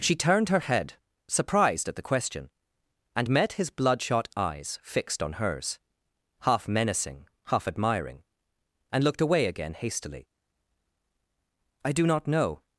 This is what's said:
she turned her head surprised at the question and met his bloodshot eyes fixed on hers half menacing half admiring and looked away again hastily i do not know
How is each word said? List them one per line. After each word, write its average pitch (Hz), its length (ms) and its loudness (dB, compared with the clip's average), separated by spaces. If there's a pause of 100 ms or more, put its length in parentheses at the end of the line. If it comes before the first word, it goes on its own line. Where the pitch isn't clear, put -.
she - 140 2
turned 196 340 2
her 185 120 2
head 101 340 0 (320)
surprised 160 600 2
at 78 80 -6
the - 120 -10
question 82 420 -2 (640)
and 113 140 0
met 139 320 2
his 170 100 0
bloodshot 127 640 0
eyes 78 480 -4
fixed - 400 -4
on 78 120 -2
hers 80 440 -4 (640)
half 117 300 0
menacing 98 580 -2 (180)
half - 220 0
admiring 87 560 -2 (680)
and 135 100 2
looked 143 160 0
away 156 240 4
again 80 300 -4
hastily 76 520 -8 (1600)
i 143 80 0
do 165 140 4
not 156 200 2
know 143 380 0 (140)